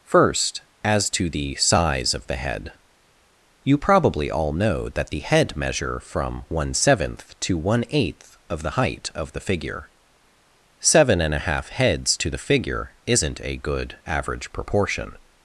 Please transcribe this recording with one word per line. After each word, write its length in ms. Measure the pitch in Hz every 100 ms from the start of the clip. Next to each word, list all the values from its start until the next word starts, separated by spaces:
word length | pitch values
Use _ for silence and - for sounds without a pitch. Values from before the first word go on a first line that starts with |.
First, 580 | _ 180 127 - - - _ _
as 260 | 107 107 -
to 180 | - 87
the 260 | 76 71
size 580 | 65 - 98 85 67 62
of 140 | 65 -
the 80 |
head. 380 | 64 67 52 - - _ _ _ _ _ _ _ _
You 140 | 131 143
probably 540 | - 196 131 76 69
all 220 | 60 76
know 360 | 78 107 71 58
that 200 | - 71
the 100 | 78
head 360 | - 160 135
measure 440 | 76 67 - 65 62
from 460 | - 85 65 62 -
one 260 | 80 69
seventh 640 | 65 - 120 64 57 - -
to 160 | - 87
one 280 | 82 120 117
eighth 460 | 151 92 - - - _
of 140 | 78
the 80 | 78
height 420 | 123 117 57 -
of 180 | - 78
the 80 | 71
figure. 500 | - 90 64 85 - _ _ _ _ _ _ _ _ _
Seven 420 | - 165 135 90
and 140 | 78
a 60 | 73
half 300 | 90 69 -
heads 460 | - 127 73 65 -
to 120 | 85
the 80 | 67
figure 560 | - 139 80 58 53 _
isn't 360 | - 120 73 62
a 140 | 65 65
good 400 | 76 67 65 - -
average 460 | 73 69 62 -
proportion. 640 | - - 101 98 - 57 - _ _